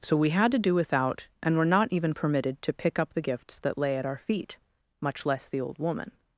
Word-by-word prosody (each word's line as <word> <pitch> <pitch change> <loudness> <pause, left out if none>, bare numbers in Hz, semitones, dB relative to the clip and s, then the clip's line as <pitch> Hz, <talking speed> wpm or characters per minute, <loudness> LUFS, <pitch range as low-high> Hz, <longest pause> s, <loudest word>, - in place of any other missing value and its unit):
So 155 - +3
we 155 0 +4
had 215 +7 +5
to 270 - +3
do 190 -5 +3
without 140 -7 +1 0.2
and 160 0 +3
were 160 - +5
not 190 +5 +4
even 165 -3 +1
permitted 140 -3 -1
to - - 0
pick 170 -1 -1
up 160 -2 0
the 165 - -1
gifts 130 -5 -5
that 140 - -2
lay 140 -1 0
at 130 - -4
our 135 0 -3
feet, 200 +5 -4 0.4
much 140 -1 -4
less 135 -2 -1
the 135 - -3
old 125 - -6
woman. 165 +2 -4
155 Hz, 245 wpm, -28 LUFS, 135-170 Hz, 0.4 s, had